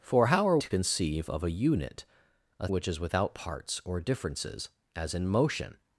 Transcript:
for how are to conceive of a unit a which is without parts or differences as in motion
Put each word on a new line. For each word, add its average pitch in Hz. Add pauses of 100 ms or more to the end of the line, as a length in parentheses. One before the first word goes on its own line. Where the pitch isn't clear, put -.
for 120
how 190
are 175
to -
conceive 80
of 80
a 85
unit 98 (520)
a 104
which 92
is 82
without 90
parts -
or 90
differences - (260)
as 80
in 90
motion 107 (220)